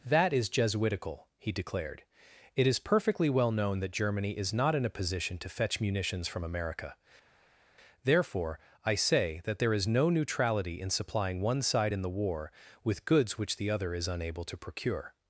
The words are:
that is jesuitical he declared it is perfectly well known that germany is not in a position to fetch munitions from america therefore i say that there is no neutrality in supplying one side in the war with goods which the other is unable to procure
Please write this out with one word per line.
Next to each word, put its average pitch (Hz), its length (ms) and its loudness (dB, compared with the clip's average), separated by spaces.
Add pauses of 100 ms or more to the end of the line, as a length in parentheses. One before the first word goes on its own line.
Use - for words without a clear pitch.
that 160 280 4
is 123 160 2
jesuitical 104 760 0 (100)
he - 140 -4
declared 82 540 -6 (500)
it 131 100 4
is 131 140 2
perfectly 208 500 2
well 127 220 4
known 101 300 0
that 95 100 -4
germany 101 440 -2
is 98 160 -2
not 127 220 2
in 143 100 0
a 113 60 0
position 90 480 -4
to 92 120 -10
fetch - 300 -2
munitions 98 480 -2
from - 160 -6
america 82 540 -6 (1080)
therefore 101 560 2 (240)
i 110 120 2
say 90 480 0
that 107 160 -4
there 113 140 2
is 101 140 0
no 127 220 4
neutrality 117 720 0
in 95 80 -4
supplying 95 520 -2
one 123 200 0
side 107 320 2
in 98 100 -2
the 92 80 -2
war 90 440 -2 (320)
with 110 180 0
goods 147 340 4
which 104 200 -4
the 101 120 -2
other 95 240 -2
is 87 140 -2
unable 85 380 -4
to - 100 -10
procure - 580 -6 (160)